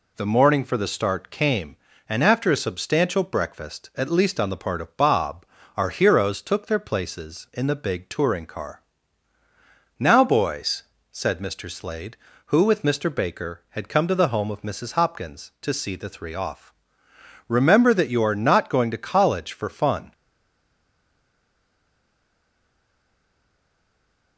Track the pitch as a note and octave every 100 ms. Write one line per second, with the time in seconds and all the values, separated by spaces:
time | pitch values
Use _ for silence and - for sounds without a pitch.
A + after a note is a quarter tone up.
0 | _ - G2+ A#2 C#3+ D3 A#2+ A#2+ G2 -
1 | G#2 F#2+ - - D3 A2+ D#2 D2+ _ _
2 | - A2 E3+ A3 F#3 C#3+ - F#2 - D#3
3 | F3 G3 F3+ G#2 E2+ - D#2 - - -
4 | C3 E3+ G3 - G2 F#2 G#2 E2+ E2 -
5 | D3 A2 D2+ E2 _ _ - - F#2+ -
6 | G3 D3 G2+ G2+ - G#3 - G#3+ - G2+
7 | F2+ - D#2 D#2+ - - C3+ C#3+ G#2 F2+
8 | F#2 - C#3 F2+ D#2+ - D2 - _ _
9 | _ _ _ _ _ _ _ _ _ _
10 | C3 A#3 A#3 B2+ F#2 D2 - - _ _
11 | _ - A#2 F2 F#2+ - F2 - F#2 E2
12 | F#2 - _ _ _ D3+ G#3+ G#3+ D3 C#3+
13 | E3+ C#3 F2+ - E2+ F2 _ - G2+ D3+
14 | E3+ F#3 D#3 A2 G#2 G#2 G#2 - A#2+ -
15 | E3+ - E2 C#2+ - _ - C3 - F2+
16 | G2+ - E2 E2+ F2+ C#2+ - _ _ _
17 | _ _ - - _ A#2+ C#3 G#3+ A#3+ F#3+
18 | C#3 A#2+ A2 G2+ A#2+ G3+ G3+ C3+ A#2 G#2+
19 | - F#3+ F#3+ F#2 - - G#2 - D3 F2+
20 | - _ _ _ _ _ _ _ _ _
21 | _ _ _ _ _ _ _ _ _ _
22 | _ _ _ _ _ _ _ _ _ _
23 | _ _ _ _ _ _ _ _ _ _
24 | _ _ _